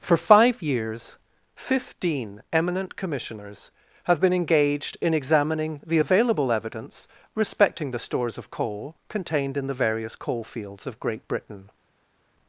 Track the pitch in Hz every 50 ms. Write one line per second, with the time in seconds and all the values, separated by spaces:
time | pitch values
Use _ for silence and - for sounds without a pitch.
0 | - - 175 160 - - 214 208 233 254 240 - 175 151 131 117 110 110 110 117
1 | - - - _ _ _ _ _ _ _ _ - - - 262 269 - - - _
2 | - 175 151 139 117 104 98 104 - _ - 160 165 175 175 185 196 180 - -
3 | 196 175 151 127 - - 113 104 104 101 104 - - - _ _ _ _ _ _
4 | _ - 175 151 180 180 180 180 170 147 170 151 147 147 143 147 - - - -
5 | - 170 160 156 131 131 156 147 147 151 160 156 156 156 156 147 - 160 165 160
6 | 151 - 185 196 240 247 214 156 139 127 117 110 101 113 - 113 117 - - -
7 | - _ _ - _ _ _ 110 110 - - - 208 - - - 165 135 123 120
8 | - - - 131 123 117 104 - 113 _ - - 135 113 104 104 117 147 - _
9 | _ _ - 202 175 - 165 147 139 139 131 139 135 135 135 123 127 110 110 113
10 | 113 113 - _ - - 127 117 110 - - 120 104 98 101 101 - 131 113 _
11 | - 123 110 110 _ _ 123 110 _ - 107 98 98 98 _ _ _ _ _ _
12 | _ _ _ _ _ _ _ _ _